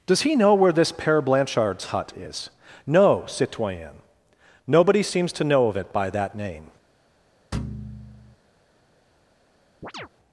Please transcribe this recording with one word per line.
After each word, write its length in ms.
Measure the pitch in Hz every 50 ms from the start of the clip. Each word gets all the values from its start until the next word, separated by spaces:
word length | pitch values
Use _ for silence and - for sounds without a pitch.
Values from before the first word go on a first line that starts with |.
| _
"Does 160 | - 185 -
he 140 | - 294 320
know 200 | 254 202 202 208
where 160 | 196 190 185
this 200 | 160 165 160 -
'Père 320 | - - - 160 156 156 139
Blanchard's 640 | 135 131 135 139 - - 127 110 101 92 - -
hut' 280 | - - 98 85 - -
is?" 340 | - 92 78 - - - - _ _ _ - - - _
"No, 380 | 139 147 180 202 175 127 95 -
citoyen, 760 | - - - 139 - - - 113 98 92 85 82 76 76 - _ _ _ _ _ _ _ _ _ _ _ _ _
nobody 380 | - 135 165 180 190 196 208 185
seems 300 | - - 180 175 165 -
to 100 | - 151
know 240 | 147 143 135 123
of 80 | 110 98
it 160 | 98 90 -
by 180 | - 104 98 95
that 260 | 90 101 101 95 -
name. 360 | 107 104 98 82 78 78 - _ _ _ _ _ _ _ _ _ _ _ _ _ _ _ _ - - - - - - - - - - - - - - - - _ _ _ _ _ _ _ _ _ _ _ _ _ _ _ _ _ _ _ _ _ _ _ _ _ _ _ _ _ _ - - - - - - _ _ _ _